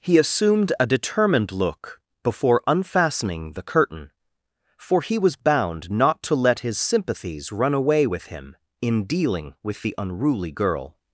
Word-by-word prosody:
He 175 -2 +5
assumed 210 +6 +3
a 130 - +4
determined 130 - +2
look 95 -2 -5 0.2
before 120 -2 +2
unfastening 145 - 0
the - - -9
curtain, 75 -2 0 0.7
for 185 -1 +1
he 225 +4 -2
was 190 -7 +3
bound 95 - 0
not 110 +9 +2
to 155 - 0
let 125 -3 +3
his 115 -3 -4
sympathies 90 - -2
run 130 +7 0
away 145 +1 +3
with 90 -9 -4
him 70 -4 -14 0.3
in 115 -3 0
dealing 95 - -2
with 105 0 -7
the 110 - -3
unruly 100 - -2
girl. - - -3
125 Hz, 150 wpm, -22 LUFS, -, 0.7 s, He